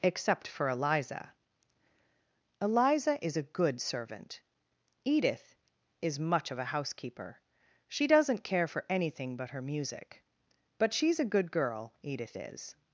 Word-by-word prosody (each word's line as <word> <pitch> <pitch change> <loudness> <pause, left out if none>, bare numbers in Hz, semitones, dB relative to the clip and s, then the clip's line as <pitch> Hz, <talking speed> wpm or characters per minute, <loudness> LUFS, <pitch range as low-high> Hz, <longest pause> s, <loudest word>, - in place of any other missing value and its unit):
"Except 180 -1 +2
for 145 -3 -2
Eliza. 145 +2 -1 1.3
Eliza 265 +8 +4
is 165 -1 -2
a 155 - 0
good 145 -3 0
servant. 120 -2 -6 0.6
Edith 295 +3 +1 0.5
is 160 -4 -2
much 165 -1 +1
of 130 - -6
a 130 - -2
housekeeper. 145 +2 -6 0.5
She 290 - +1
doesn't 300 -7 +6
care 175 -3 +2
for - - -5
anything 155 -9 -1
but 130 0 -7
her 135 -2 -7
music. 145 +1 -6 0.5
But 225 0 +3
she's 320 +7 +3
a 305 - +3
good 200 -6 +1
girl, 115 -8 -2
Edith 130 -6 -7
is." - - -10
160 Hz, 135 wpm, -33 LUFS, 135-220 Hz, 1.3 s, doesn't